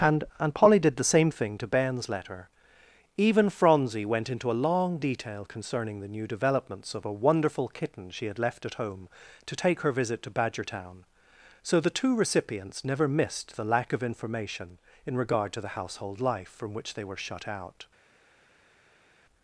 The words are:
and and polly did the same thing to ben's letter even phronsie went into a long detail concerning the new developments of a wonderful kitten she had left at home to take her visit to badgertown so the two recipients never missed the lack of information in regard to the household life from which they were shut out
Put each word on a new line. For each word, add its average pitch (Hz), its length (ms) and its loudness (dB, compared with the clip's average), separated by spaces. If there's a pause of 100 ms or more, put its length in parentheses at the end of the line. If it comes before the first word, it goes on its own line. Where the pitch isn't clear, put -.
and 151 220 4 (160)
and 156 160 0
polly 208 240 10
did 151 180 4
the - 60 0
same 160 260 6
thing 104 300 -2
to 120 80 -6
ben's 127 420 0
letter 92 400 -8 (680)
even 208 340 6
phronsie 131 540 4
went 113 260 0
into 123 180 -2
a 117 120 0
long 180 360 0
detail 117 480 -4
concerning 110 540 -6
the 98 80 -10
new 107 180 -6
developments 113 720 -2
of 104 100 -8
a 104 80 -4
wonderful 147 540 2
kitten - 420 -10
she - 160 -8
had 104 140 -6
left 117 260 -4
at 113 80 -8
home 95 360 -8 (360)
to - 100 -10
take 180 260 0
her 151 100 2
visit 117 320 -2
to 113 80 -12
badgertown 98 720 -4 (580)
so - 180 2
the 160 120 2
two 262 240 2
recipients 127 680 -2
never 135 240 0
missed - 480 -2
the 110 100 -6
lack 117 280 2
of 117 80 -2
information 113 760 -8 (260)
in 127 120 -4
regard 110 360 0
to 113 80 -8
the 101 140 -10
household 98 440 -10
life 113 380 -2
from 104 160 -10
which - 220 -10
they 113 80 -8
were 95 140 -10
shut - 300 -10
out 98 380 -12 (1600)